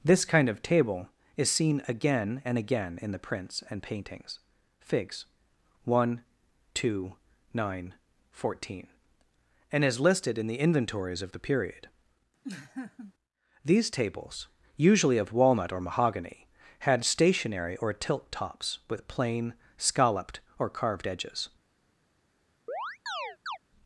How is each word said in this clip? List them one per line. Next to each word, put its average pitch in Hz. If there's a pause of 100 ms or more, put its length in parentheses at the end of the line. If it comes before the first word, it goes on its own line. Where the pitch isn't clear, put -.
This 180
kind 147
of 104
table 113 (280)
is 147
seen 151
again 123
and 123
again 104
in 104
the 92
prints -
and 98
paintings - (400)
(figs. - (560)
One, 120 (500)
two, 98 (360)
nine, 95 (380)
fourteen), - (840)
and 147
is 120
listed 139
in 110
the 117
inventories 107
of 92
the -
period. 123 (1800)
These 202
tables, - (280)
usually 156
of 101
walnut 117
or 92
mahogany, 92 (320)
had 123
stationary 101
or 107
tilt -
tops - (100)
with 107
plain, 117 (240)
scalloped, 110 (180)
or 117
carved 104
edges. - (2250)